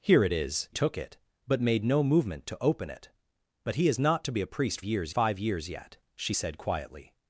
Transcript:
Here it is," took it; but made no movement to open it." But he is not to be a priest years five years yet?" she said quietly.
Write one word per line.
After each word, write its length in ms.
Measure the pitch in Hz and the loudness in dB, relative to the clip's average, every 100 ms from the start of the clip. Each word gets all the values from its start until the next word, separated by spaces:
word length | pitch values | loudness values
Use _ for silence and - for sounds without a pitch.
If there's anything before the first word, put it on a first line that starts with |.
Here 200 | - 165 | 6 6
it 100 | 95 | 6
is," 360 | 85 69 78 - | 0 -2 -4 -6
took 260 | - 156 - | -2 -2 -2
it; 220 | 67 - _ _ - | -10 -16 _ _ -2
but 140 | 131 | 0
made 240 | 120 117 | 2 2
no 180 | 113 143 | 2 2
movement 440 | 139 160 117 76 - | 4 4 2 -6 -10
to 120 | - | -2
open 280 | 135 160 82 | 0 0 -6
it." 220 | 65 - _ _ _ _ _ | -10 -16 _ _ _ _ _
But 120 | - | -6
he 120 | 117 170 | 0 2
is 120 | 120 | 2
not 260 | 147 160 | 0 0
to 80 | - | -2
be 80 | 113 | -4
a 60 | 90 | -4
priest 340 | - 135 - | -2 -4 -2
years 300 | 101 107 80 | -4 -4 -2
five 300 | - 110 95 | 0 0 0
years 300 | 107 90 80 | -2 -4 -6
yet?" 280 | 80 - - _ | -12 -14 -20 _
she 200 | - - | -10 -4
said 260 | 104 85 76 | -4 -4 -6
quietly. 560 | - 82 69 73 - _ | -4 -4 -6 -16 -20 _